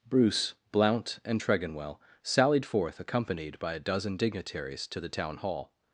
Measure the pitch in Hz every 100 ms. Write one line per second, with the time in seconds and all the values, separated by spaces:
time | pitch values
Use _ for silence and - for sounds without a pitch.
0 | 113 131 113 - - - _ 104 107 117
1 | - - - 113 - 98 85 76 73 73
2 | _ _ - - 131 147 131 110 82 -
3 | 90 120 113 87 76 - 82 82 73 95
4 | 104 92 113 101 - 85 67 69 - 95
5 | 82 - 80 73 101 78 69 _ _